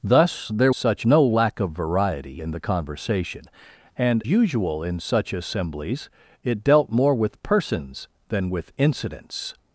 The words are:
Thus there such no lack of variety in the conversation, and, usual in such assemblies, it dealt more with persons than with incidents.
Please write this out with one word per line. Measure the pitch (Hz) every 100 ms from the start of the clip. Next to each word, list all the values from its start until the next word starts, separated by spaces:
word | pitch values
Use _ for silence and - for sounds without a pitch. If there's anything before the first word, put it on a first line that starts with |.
Thus | 101 127 175 - -
there | 107 131
such | 131 120 107 113
no | 151
lack | 135 110 113 -
of | 95
variety | 80 82 90 98 76 82 78
in | 80
the | 78
conversation, | - 90 73 73 - 101 87 - - _ - - _ -
and, | 123 117 113
usual | 214 214 127 90 78
in | 85 87
such | - 123 -
assemblies, | 92 - 104 87 73 78 143 - _ _ _
it | 127 110
dealt | 135 151 135
more | 113 143
with | 127 107 _
persons | - 208 - 92 67 67 - _ _
than | 104 92
with | 90 - -
incidents. | 147 - 92 78 - - - - _